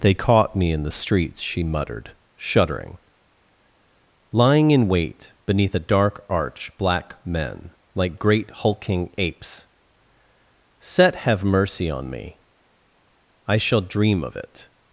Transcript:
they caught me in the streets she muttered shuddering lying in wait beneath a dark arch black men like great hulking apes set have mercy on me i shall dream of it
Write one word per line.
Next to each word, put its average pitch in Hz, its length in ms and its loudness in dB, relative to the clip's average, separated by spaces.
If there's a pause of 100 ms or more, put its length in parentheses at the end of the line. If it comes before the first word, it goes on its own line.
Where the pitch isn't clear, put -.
they 98 140 4
caught 110 420 2
me 87 180 2
in 76 100 -2
the 73 80 -4
streets - 520 -2
she - 220 -4
muttered 71 480 -6 (240)
shuddering 76 640 -2 (1300)
lying 143 380 6
in 131 180 4
wait 87 440 -2 (140)
beneath 98 300 0
a 80 140 -4
dark 101 400 0
arch 78 480 -4
black 90 400 -2 (100)
men 78 440 -6 (240)
like 92 240 -2
great 107 320 0 (120)
hulking 95 540 -2
apes - 520 -6 (1120)
set - 360 2
have 101 280 0
mercy 98 460 0
on 67 200 -6
me 62 300 -14 (1080)
i 104 100 2
shall 110 240 2
dream 101 420 0
of 60 140 -10
it - 320 -16 (240)